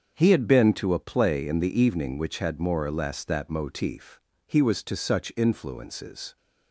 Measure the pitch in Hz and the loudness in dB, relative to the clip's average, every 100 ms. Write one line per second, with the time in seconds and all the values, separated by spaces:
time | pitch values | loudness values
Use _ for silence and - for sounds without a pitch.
0 | _ _ 175 175 107 131 107 98 95 85 | _ _ 4 4 6 6 6 4 0 -2
1 | - 127 101 71 73 82 90 117 123 87 | -2 0 0 0 -2 0 0 2 2 2
2 | 67 69 80 - 85 76 87 85 73 78 | -4 -4 -6 -4 -6 -2 -2 -2 -2 -4
3 | 71 71 - 78 73 80 73 - 90 55 | -4 -8 -4 -4 -2 -6 -6 -6 -6 -6
4 | - - _ _ _ 151 127 101 - 95 | -18 -20 _ _ _ 0 2 0 -4 -8
5 | - 101 - - 117 107 71 62 57 - | -2 -4 -4 0 0 0 -8 -10 -12 -14
6 | - - - _ _ _ _ | -14 -14 -18 _ _ _ _